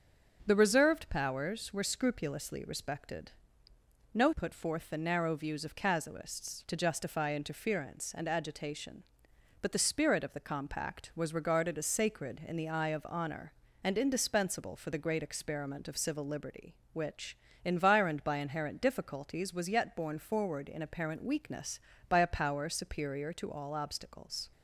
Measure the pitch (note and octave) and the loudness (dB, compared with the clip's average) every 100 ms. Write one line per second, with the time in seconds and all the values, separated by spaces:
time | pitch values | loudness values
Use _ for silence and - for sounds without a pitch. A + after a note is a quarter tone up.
0 | _ - - - - G#3 G#3+ A#3+ D4+ D#4 | _ -20 -20 -6 4 8 10 10 8 6
1 | - D3 C#3 C3 D3+ A3 - G3 G3 - | 0 0 0 0 -2 -4 -6 -2 -2 2
2 | B3+ A#3 D3+ C#3+ - - - C#3+ - C#3+ | 0 2 -4 -4 -6 -8 -6 -6 -4 -6
3 | - D#2+ - - - _ - - _ - | -6 -10 -10 -20 -20 _ -20 -20 _ -20
4 | - G#3+ C#4 D#4+ E3+ - E3 D#3+ - D#3 | -6 4 4 4 -4 -4 -4 -4 -4 -4
5 | E3 F3 E3 D#3 D#3 D3+ D3+ - G3+ E3+ | 0 2 2 0 -2 -4 -6 -2 2 2
6 | D3+ - - - - - - E3 F3 - | -2 -10 -10 -10 -8 -10 -6 0 0 0
7 | F3 - D3 D3 D3 D3 A3+ G3 B2+ - | -4 0 0 -2 -4 -4 -2 0 -2 -8
8 | - - E3 E3 D#3 - D3+ D3+ - - | -10 -4 -2 0 -2 -6 -6 -6 -10 -14
9 | - _ - - - - G3+ G3 - - | -20 _ -20 -20 -20 -4 -2 2 2 4
10 | D#4 F#3+ C#3+ D3 - C#3+ C#3+ - - - | 4 4 2 -8 -4 -4 -2 -4 -4 -6
11 | - - E3 D#3+ D#3 D#3+ F3 D3+ - - | -12 -4 -2 0 2 2 2 -2 -2 2
12 | A3 G#3+ C3+ - D#3 E3 D#3 D#3+ D#3 D#3 | 2 0 -8 -8 -4 -4 -2 0 0 -2
13 | - E3+ D#3+ - D#3+ - - - F#3+ G3+ | -4 -4 -2 -4 -12 -18 -20 -2 0 4
14 | C4+ C4 - G#3+ F#3+ - - - - D3+ | 4 2 4 2 2 -2 -6 -8 -4 -2
15 | D#3+ D#3+ D3 - - D3 C#3 C#3 - E3+ | 0 0 -2 -6 -4 -4 -4 -6 -8 -4
16 | - D3+ C#3+ D3+ C3+ - - - _ E3 | -2 -2 -4 -4 -6 -12 -18 -20 _ -4
17 | D3+ - - - - - F3+ F3 F#3+ G#3+ | -4 -6 -12 -12 -20 -6 0 4 8 8
18 | F#3 D3 - C#3+ C#3+ D#3 D3+ - B3+ A#3+ | 6 2 0 -2 -2 -2 -4 2 2 2
19 | - C#3 C#3+ D#3+ F#3+ F3 F3 A3+ - - | -6 -8 -6 -6 -4 -4 0 0 0 -4
20 | D#3+ D#3 - G#3+ G3+ C#3+ C#3+ - D#3 - | -4 -4 -2 0 0 -2 -6 -8 -8 -4
21 | D#3+ D#3+ A3 D4 - - - - - - | -4 -2 -2 -2 -2 -8 -8 -10 -14 -20
22 | - F3 F3 - D3 C#3+ D3+ - F3 - | 4 6 6 4 0 0 -2 -4 -6 -4
23 | C#3+ C#3 D3 F3 - D3 C#3+ D3+ D3 - | -4 -2 -6 -6 -6 -6 -6 -4 -4 -6
24 | - - - - - - | -10 -16 -8 -8 -8 -12